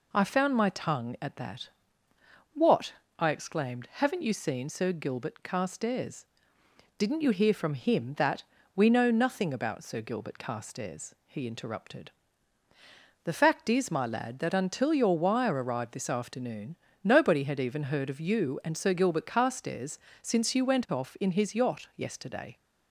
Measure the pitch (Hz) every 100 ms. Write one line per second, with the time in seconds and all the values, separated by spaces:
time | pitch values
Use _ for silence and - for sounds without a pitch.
0 | _ 208 196 269 277 247 202 - - 143
1 | 117 - 143 - 123 117 - _ _ _
2 | _ _ _ - _ 294 320 - - -
3 | _ - 160 143 - 165 131 123 - -
4 | 285 359 240 202 - 127 139 - 185 170
5 | 143 127 120 - - 180 185 - 226 247
6 | 127 - - _ _ _ _ _ _ _
7 | 208 320 285 180 214 196 165 139 - 208
8 | 120 147 143 - - _ _ - 220 240
9 | 240 226 247 - 175 127 117 98 - 120
10 | 113 110 - - - 107 - - 101 76
11 | - _ _ 165 120 113 117 107 - 123
12 | - _ _ _ _ _ _ _ - -
13 | - _ - 160 302 302 - 247 254 151
14 | 120 113 113 127 165 190 185 - 277 302
15 | 220 170 180 233 247 139 127 120 120 -
16 | - 123 120 135 123 110 107 170 _ _
17 | 190 285 269 147 139 139 127 147 139 147
18 | 135 135 160 226 139 139 160 156 196 175
19 | 185 160 - 233 254 - 135 120 131 -
20 | - - - 226 226 254 262 262 - 131
21 | 131 - 196 175 208 220 247 - - -
22 | 123 - - 92 - - _ _ _